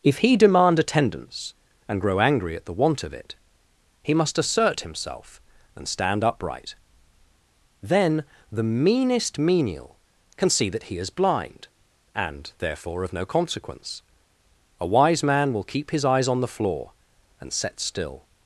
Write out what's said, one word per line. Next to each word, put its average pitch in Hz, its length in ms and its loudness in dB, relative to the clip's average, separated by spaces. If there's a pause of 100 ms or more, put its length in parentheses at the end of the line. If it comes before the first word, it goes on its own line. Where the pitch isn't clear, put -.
If 143 160 4
he 254 160 6
demand 180 440 6
attendance - 720 -2 (340)
and 98 140 -4
grow 98 180 2
angry 107 360 2
at 85 100 -10
the 87 80 -10
want 135 300 0
of 73 100 -10
it, - 220 -16 (640)
he 147 120 -2
must 160 260 0
assert 214 420 0
himself - 580 -12 (360)
and 69 120 -12
stand 101 360 -2
upright. 85 520 -4 (1080)
Then 156 400 2 (280)
the 110 120 -2
meanest 220 720 0
menial 143 600 -2 (400)
can 190 120 2
see 104 200 0
that 92 140 -6
he 92 140 -8
is 90 120 -6
blind 160 580 -2 (480)
and, 73 440 -6
therefore, 85 440 -6
of 92 100 -6
no 92 120 -4
consequence. - 760 -6 (760)
A 87 80 -4
wise 139 360 4
man 143 300 2
will 101 100 -2
keep - 280 -6
his 147 120 -2
eyes 131 240 2
on 127 140 0
the 123 120 -4
floor 80 380 -4 (480)
and 67 140 -12
set - 260 -6
still. 73 460 -8 (200)